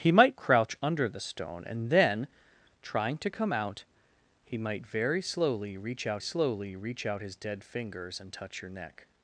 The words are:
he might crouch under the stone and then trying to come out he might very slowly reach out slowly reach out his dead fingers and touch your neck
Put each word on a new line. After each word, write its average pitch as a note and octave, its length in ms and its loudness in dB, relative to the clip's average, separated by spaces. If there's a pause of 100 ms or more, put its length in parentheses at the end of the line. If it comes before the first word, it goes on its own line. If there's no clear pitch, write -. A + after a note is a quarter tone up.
he E3 100 6
might B3 240 8
crouch A#2 460 4
under D3 260 0
the G2 120 -6
stone F2 480 -8
and A2+ 240 -4
then C3 340 4 (560)
trying A#2 380 -2
to G3+ 100 -4
come G3+ 240 -2
out G#2+ 300 -4 (600)
he - 140 -6
might A2 260 -4
very B2 380 -2
slowly A2 560 -2
reach A#2 300 -6
out G#2 160 -2
slowly G2+ 580 -2
reach A2+ 300 -8
out G#2 160 -4
his G2 140 -10
dead G#2 280 -8
fingers F#2+ 560 -8
and F#2+ 100 -16
touch - 300 -12
your F#2 100 -12
neck F2+ 360 -14 (180)